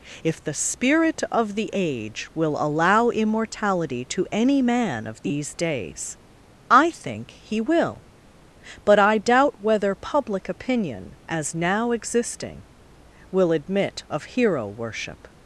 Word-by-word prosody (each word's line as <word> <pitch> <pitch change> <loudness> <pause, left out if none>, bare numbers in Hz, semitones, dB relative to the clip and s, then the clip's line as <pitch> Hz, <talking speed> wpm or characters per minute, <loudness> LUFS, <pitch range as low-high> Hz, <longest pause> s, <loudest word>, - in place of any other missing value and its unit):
"If 160 0 -2
the 155 -1 -6
spirit 315 - +2
of 225 -3 0
the 215 -1 -3
age 130 - -4
will 155 -3 -1
allow 170 +10 +4
immortality 210 - -1
to 180 +7 -2
any 265 +6 +3
man 240 - 0
of 110 0 -12
these 145 0 -4
days, 170 -2 -5 0.5
I 335 - +9
think 115 - -11
he 220 +1 -5
will. 320 +6 0 0.8
But 205 0 +7
I 210 +2 +6
doubt 250 +6 +4
whether 210 -1 +1
public 205 -4 -3
opinion, 185 - -4
as 160 -2 -3
now 195 +8 0
existing, 235 0 -3 0.6
will 185 -2 +2
admit 190 +5 -2
of 150 - -6
hero 215 - 0
worship." 110 +2 -9
195 Hz, 130 wpm, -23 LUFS, 155-230 Hz, 0.8 s, I